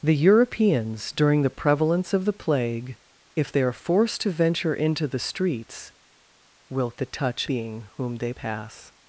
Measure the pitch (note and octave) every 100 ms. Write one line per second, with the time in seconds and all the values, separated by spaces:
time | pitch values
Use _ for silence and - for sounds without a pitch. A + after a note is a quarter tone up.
0 | D3 D3+ E3 G#3+ A#3+ - G#3+ C3+ A2 A2
1 | - - D3 D3 C3+ - D3 C#3+ D#3 F3
2 | F#3 F#3+ F#3+ G3+ - C#3 A#2+ A#2 B2+ B2
3 | _ _ _ - C#3+ C#3+ B2+ - - F3+
4 | A3+ - G#3 D#3+ E3 E3+ E3 C#3+ D#3 D#3
5 | D3+ C3 - - F#3 A#2+ A2+ - - _
6 | _ _ _ _ _ _ _ C3 B2 -
7 | C3 - C3+ - - B2+ A2+ A2 G#2 -
8 | B2 A#2 A#2+ B2 A#2 G#2+ G#2+ - - _